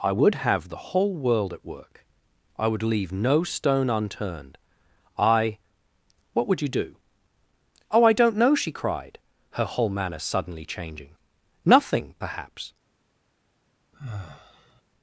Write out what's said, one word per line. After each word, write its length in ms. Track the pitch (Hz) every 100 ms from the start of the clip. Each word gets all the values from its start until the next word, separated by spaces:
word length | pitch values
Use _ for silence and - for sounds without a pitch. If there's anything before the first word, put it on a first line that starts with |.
"I 80 | 95
would 240 | 98 165
have 340 | 156 127 95 87
the 200 | - -
whole 240 | 185 202
world 400 | 175 127 113 98
at 120 | 87
work. 380 | 85 69 - - _ _ _ _ _ -
I 100 | 113
would 140 | 107
leave 300 | 113 110 92
no 320 | 95 117 151
stone 440 | 175 - 143 135 131
unturned; 720 | 110 104 - 101 82 67 - _ _ _ _ _
I" 440 | - 107 113 113 101 _ _ _ _ _ _ _
"What 140 | 233 240
would 120 | 170
you 80 | 143
do?" 280 | 123 78 - _ _ _ _ _ _ _ _ _
"Oh, 120 | 226
I 100 | 233
don't 240 | 220 233 208
know," 180 | 254
she 160 | 294 -
cried, 480 | - 110 78 67 - _ _ _
her 140 | -
whole 240 | 110 - 110
manner 280 | 98 92 80
suddenly 480 | - 101 90 82
changing; 520 | 80 - 82 76 69 _ _ _ _ _
"nothing, 520 | 165 262 - 135 71 -
perhaps." 560 | 92 - 69 - - _ _ _ _ _ _ _ _ _ _ _ _ _ 135 104 82 69 - _ _ _ _ _